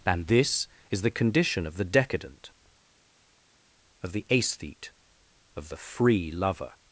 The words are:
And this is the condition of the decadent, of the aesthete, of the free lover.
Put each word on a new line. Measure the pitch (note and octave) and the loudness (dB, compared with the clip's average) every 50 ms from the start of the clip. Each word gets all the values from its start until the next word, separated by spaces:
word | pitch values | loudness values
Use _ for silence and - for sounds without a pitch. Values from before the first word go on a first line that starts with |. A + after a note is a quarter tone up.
| _ | _
And | G2 F2+ F2 E2+ | 0 0 0 2
this | D#2+ A2+ A#2+ C#3+ - - - - _ - - _ _ | 4 4 4 4 2 0 -4 -4 _ -12 -20 _ _
is | - F#2+ | -4 0
the | F#2+ A2+ | 0 -2
condition | - - A#2 A2+ G#2+ D3+ F3 - - F#2+ E2+ | 0 2 0 2 4 2 0 2 -2 -4 -4
of | D#2 D#2+ | -6 -4
the | E2 - | -6 -6
decadent, | E2+ - C3+ B2+ - - E2+ - C2+ C2+ _ - - _ _ _ _ _ _ _ _ _ _ _ _ _ _ _ _ _ _ _ _ _ _ _ _ _ _ _ _ _ _ - | 4 4 2 4 4 -4 -6 -6 -10 -18 _ -20 -20 _ _ _ _ _ _ _ _ _ _ _ _ _ _ _ _ _ _ _ _ _ _ _ _ _ _ _ _ _ _ -12
of | F#2 F2 | -6 -6
the | G#2+ - - | -6 0 2
aesthete, | B2+ B2+ A#2 - - - - D2 C#2 _ - - _ _ _ _ _ _ _ _ _ _ _ _ _ | 0 2 2 -2 -6 -8 -12 -14 -14 _ -20 -20 _ _ _ _ _ _ _ _ _ _ _ _ _
of | E2 D2+ D#2 | -12 -10 -10
the | D#2+ | -14
free | - - - - - A#2+ A#2+ A#2 F#2+ E2+ D#2+ | -14 -14 -16 -2 2 4 4 4 4 0 -4
lover. | D#2+ F2 F#2+ F#2+ F2+ - C#2 B1+ - _ _ _ | -6 -2 -2 -2 -2 -4 -10 -12 -14 _ _ _